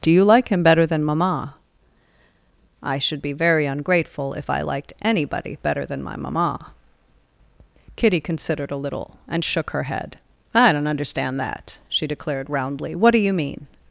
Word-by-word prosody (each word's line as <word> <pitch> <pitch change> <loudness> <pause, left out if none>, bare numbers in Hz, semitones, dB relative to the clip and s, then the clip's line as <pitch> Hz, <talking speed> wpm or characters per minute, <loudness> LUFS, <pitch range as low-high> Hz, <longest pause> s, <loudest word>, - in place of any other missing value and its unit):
"Do - - +1
you 180 +4 +8
like 230 +5 +6
him 185 -5 +2
better 165 0 +7
than 155 -1 0
mamma?" 150 0 -1 1.3
"I 135 - -3
should 140 +1 0
be 145 0 -4
very 160 0 +3
ungrateful, 145 -1 -1
if 150 - -10
I - - 0
liked 140 - -5
anybody 210 -9 -1
better - - -2
than - - -7
my - - -9
mamma." - - -3 1.2
Kitty 210 -7 +3
considered 155 -2 -4
a 140 - -4
little, 140 0 -8
and 165 0 -2
shook - - 0
her - - -2
head. - - -7 0.4
"I 240 -3 +8
don't 145 0 -1
understand 145 -3 -2
that," 130 - -7
she 155 - 0
declared 145 -2 -5
roundly. 140 0 -4
"What 230 +7 +6
do 235 - +5
you 200 -2 +2
mean?" 145 -4 -4
150 Hz, 170 wpm, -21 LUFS, 140-175 Hz, 1.3 s, you